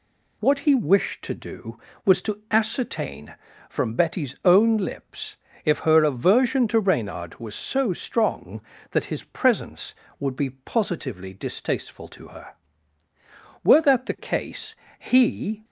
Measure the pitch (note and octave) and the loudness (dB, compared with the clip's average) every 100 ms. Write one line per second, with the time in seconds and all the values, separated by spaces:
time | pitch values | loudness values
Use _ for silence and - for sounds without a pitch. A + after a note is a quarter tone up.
0 | _ _ _ _ A#3 C#4 - C4+ D3+ F#3+ | _ _ _ _ 0 2 2 2 4 2
1 | - - - F#2+ F2 F2 A2 - - - | 2 -10 -8 -8 -8 -10 -10 -12 -20 -2
2 | - F#3 - G#3 _ A3 G#3+ - A#3+ - | 2 2 2 -6 _ 0 0 -4 -6 -4
3 | D3 C#2 D2 - _ - - - A#2 A#2+ | -6 -8 -14 -18 _ -20 -8 -2 -2 0
4 | E3 - C3+ - F#3+ F#3+ A3+ A3 E3 - | 0 0 -6 0 4 6 4 0 -2 -6
5 | _ - - - _ - - D3 D#3+ D#3+ | _ -14 -14 -16 _ -4 -2 0 4 4
6 | D#3 B2 D#3+ A3+ B3+ C4 A#3+ A3+ F#3+ C#3+ | 4 2 2 4 2 0 2 2 2 0
7 | G2+ F2 F2 - A2+ - - C4+ B3+ F3 | -2 -6 -8 -8 -10 -8 -4 -2 -2 -4
8 | - A#3+ G3+ - - G#2+ _ - - D3+ | -4 0 0 -2 -10 -12 _ -20 -4 -4
9 | - D3+ - - C4 F3+ G#2 D#2+ - _ | -2 -8 -8 0 2 2 -6 -12 -16 _
10 | _ _ C#3 C3 C3+ - - A#3 - D#3+ | _ _ -6 -2 -4 -6 -2 -2 -2 -4
11 | C3 F#2 F#2+ F#2+ B2+ - - B2+ - - | -6 -8 -10 -6 -8 -6 -4 -4 -4 -14
12 | E2+ - D#2 E2 - - _ _ _ _ | -14 -14 -14 -14 -16 -20 _ _ _ _
13 | _ _ _ - - - F3 D4 D4+ C4 | _ _ _ -20 -20 -2 4 6 6 2
14 | - - - C#3+ D2 - - - _ _ | 0 -8 -2 -4 -4 -10 -14 -18 _ _
15 | - B3+ B3+ G2 E3 A3 _ | 2 4 4 0 -6 -6 _